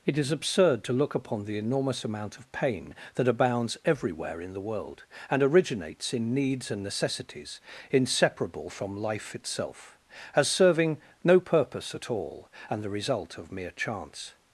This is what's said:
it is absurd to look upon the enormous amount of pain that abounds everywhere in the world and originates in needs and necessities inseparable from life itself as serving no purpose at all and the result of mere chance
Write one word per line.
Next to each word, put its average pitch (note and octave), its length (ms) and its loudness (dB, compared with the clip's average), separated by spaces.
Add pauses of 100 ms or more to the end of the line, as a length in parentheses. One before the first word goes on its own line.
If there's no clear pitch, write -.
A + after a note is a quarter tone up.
it D3 140 2
is C3+ 140 0
absurd C3 540 4
to C3 80 0
look C3+ 200 2
upon A2 320 -2
the G#2 140 -4
enormous C3 440 0
amount G#2+ 340 -6
of - 140 -20
pain A2+ 440 -4 (200)
that B2+ 120 2
abounds A#2+ 580 2
everywhere E2+ 560 -2
in F#2 120 -10
the G2 60 -6
world G2 460 -8 (240)
and C#3 140 2
originates C3+ 680 2
in A#2 220 -2
needs C3+ 380 -2
and G#2 100 -4
necessities - 800 -6 (300)
inseparable A#2+ 800 2
from G2 260 -6
life G#2+ 380 -6
itself - 640 -8 (360)
as D3+ 140 4
serving E3 500 4 (240)
no F3+ 160 8
purpose D3+ 540 0
at - 160 -12
all E2 400 -6 (200)
and G#2+ 120 -4
the G#2 80 -6
result G#2 480 -4
of E2+ 140 -14
mere F#2 200 -8
chance - 640 -8 (180)